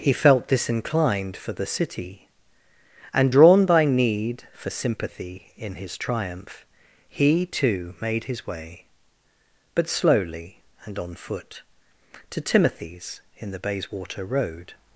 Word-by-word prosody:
He 140 - +3
felt 135 -2 +5
disinclined 115 - 0
for - - -8
the - - -5
City, 95 +2 -4 0.8
and 135 -1 +3
drawn 170 +9 +9
by 170 -3 +6
need 120 -4 0
for - - -8
sympathy 90 +1 -6
in 100 -4 -9
his 95 -2 -9
triumph, 100 -6 -6 0.5
he, 155 +5 +2
too, 95 - -2
made 115 0 -3
his 125 -3 -7
way, 80 -1 -10 0.9
but - - 0
slowly 85 +2 0 0.2
and 105 -1 -10
on 85 0 -8
foot, - - -11 0.7
to - - -6
Timothy's 85 +2 0
in 100 - -10
the 95 - -8
Bayswater 95 -1 -6
Road. 95 -7 -5
105 Hz, 125 wpm, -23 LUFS, 90-135 Hz, 0.9 s, drawn